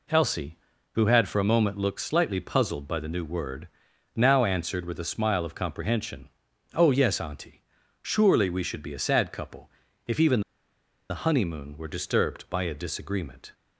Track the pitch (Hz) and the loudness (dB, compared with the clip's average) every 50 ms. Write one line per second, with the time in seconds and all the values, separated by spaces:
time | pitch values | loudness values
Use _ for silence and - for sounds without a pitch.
0 | _ _ 156 160 147 - - 82 71 73 78 _ _ _ _ _ _ _ _ 113 | _ _ 2 2 2 2 -2 -4 -6 -8 -10 _ _ _ _ _ _ _ _ 2
1 | 110 104 120 120 104 92 - 104 98 101 113 117 110 104 92 101 98 101 95 - | 4 6 6 6 4 4 0 0 2 4 4 4 4 2 0 0 -2 -2 -2 -2
2 | - - 151 165 175 - 101 92 - - - 135 120 90 85 71 71 71 85 80 | -6 0 0 0 2 2 -2 -4 -4 0 0 0 2 2 -2 -6 -4 -4 -4 -4
3 | 73 78 80 90 85 76 85 85 73 65 65 71 82 - _ _ _ _ _ _ | -2 -2 -4 -4 -4 -4 -4 -4 -4 -6 -8 -10 -12 -16 _ _ _ _ _ _
4 | _ _ _ 110 120 131 139 135 120 98 95 90 85 - - 92 85 87 85 82 | _ _ _ 2 4 4 4 4 2 2 0 -2 -2 -2 -6 -4 -4 -4 -6 -6
5 | 85 - - - 107 110 101 90 85 82 - - 92 82 78 - 80 101 117 110 | -6 -6 -4 -2 0 0 2 0 -2 -4 -4 -4 -6 -6 -4 -4 -2 -2 -2 -2
6 | - - - 67 67 - _ _ _ _ _ _ _ _ - 147 175 151 131 131 | -4 -8 -12 -14 -14 -20 _ _ _ _ _ _ _ _ 0 2 4 4 4 4
7 | 131 107 - - 87 76 73 - - - - _ _ _ _ _ _ _ _ _ | 2 2 2 -2 -6 -8 -8 -12 -14 -18 -20 _ _ _ _ _ _ _ _ _
8 | - - - 208 214 202 165 120 101 92 85 95 92 - - 80 76 78 71 69 | -10 -4 2 4 6 6 6 6 4 2 2 -2 -4 -4 -6 -8 -8 -8 -8 -4
9 | - - 139 127 101 87 - - 78 - - - - _ _ _ _ _ _ _ | -2 2 2 2 0 0 -4 -8 -8 -8 -10 -18 -18 _ _ _ _ _ _ _
10 | _ - 117 143 160 147 131 107 101 _ _ _ _ _ _ _ _ _ _ _ | _ -4 0 2 4 4 4 2 0 _ _ _ _ _ _ _ _ _ _ _
11 | _ _ 87 - - 165 160 131 101 85 80 76 71 71 73 76 80 78 90 87 | _ _ -8 -2 0 2 2 2 2 0 -2 -6 -8 -10 -10 -10 -8 -6 -6 -8
12 | - - - 113 92 76 71 - - _ - 92 92 85 73 69 85 82 - - | -4 0 2 2 2 2 -2 -8 -10 _ -4 -2 -2 -2 -4 -6 -6 -6 -6 -8
13 | 76 - 101 98 85 65 - - - - _ _ _ _ _ | -6 -4 -4 -4 -4 -6 -10 -18 -20 -20 _ _ _ _ _